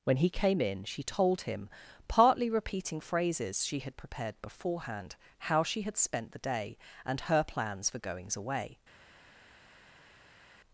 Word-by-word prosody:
When 130 - +4
he 175 +6 +5
came 195 0 +2
in 95 - -1
she 140 +7 -6
told 185 +5 +2
him, - - -6 0.4
partly 240 +1 +7
repeating 195 -7 -2
phrases 170 - 0
she 145 - -2
had 135 -1 -10
prepared 110 -4 -8
beforehand, 115 - -6 0.2
how 155 0 +3
she 220 +5 -2
had 215 0 -6
spent 115 -2 +1
the - - -12
day, - - -4 0.3
and 130 +1 -2
her 155 -3 +4
plans 105 -8 -1
for 125 - -2
goings 95 0 -4
away. 100 - -5
155 Hz, 145 wpm, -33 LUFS, -, 0.4 s, partly